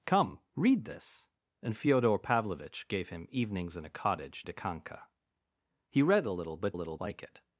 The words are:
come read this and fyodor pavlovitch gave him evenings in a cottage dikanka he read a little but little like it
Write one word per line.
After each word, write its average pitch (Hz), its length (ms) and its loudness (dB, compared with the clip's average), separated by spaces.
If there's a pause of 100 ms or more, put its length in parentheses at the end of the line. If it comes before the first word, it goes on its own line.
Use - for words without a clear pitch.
come 156 340 4 (160)
read 202 300 4
this - 440 -14 (320)
and 110 140 -4
fyodor 123 420 4
pavlovitch 98 720 -2
gave 92 220 -4
him 85 200 -10
evenings 95 480 -2
in 78 80 -10
a 78 40 -14
cottage 78 560 -4
dikanka - 680 -10 (800)
he 139 140 4
read 180 220 4
a 107 60 -2
little 82 260 -4
but 95 180 -2
little 82 280 -6
like - 220 -6
it - 200 -20 (180)